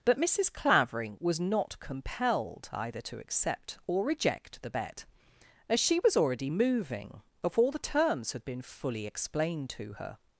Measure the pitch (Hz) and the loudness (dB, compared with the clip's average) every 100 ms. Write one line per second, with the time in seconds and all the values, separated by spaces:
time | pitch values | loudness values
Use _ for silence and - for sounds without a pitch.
0 | - 247 339 - 370 - 285 175 123 117 | 4 4 2 2 -2 0 6 6 4 -2
1 | 110 - 170 165 180 214 - - - - | -4 -2 0 0 0 0 -2 -8 -8 -6
2 | - - 247 175 104 - - - 117 110 | -6 -2 2 2 -2 -8 -8 -6 -4 -6
3 | - 110 - - 170 123 - - - 180 | -10 -12 -6 -2 -2 -2 -8 -10 -2 0
4 | 233 311 151 - - - 120 120 85 - | 0 2 0 0 -12 -12 -6 -4 -6 -10
5 | - _ _ _ - _ - 233 - 339 | -18 _ _ _ -20 _ -2 0 2 4
6 | 453 233 147 127 135 170 254 247 143 107 | 4 4 2 0 -2 2 2 2 -2 -6
7 | 113 101 _ _ 175 - 247 294 - 285 | -8 -16 _ _ 0 4 4 2 -2 2
8 | 320 160 110 120 - 127 - - 139 113 | 2 2 -2 -6 -6 -8 -8 -6 -4 -2
9 | 104 - - 151 160 165 131 - 107 - | -6 -6 -4 -2 0 -2 -6 -8 -10 -8
10 | 98 104 _ | -10 -10 _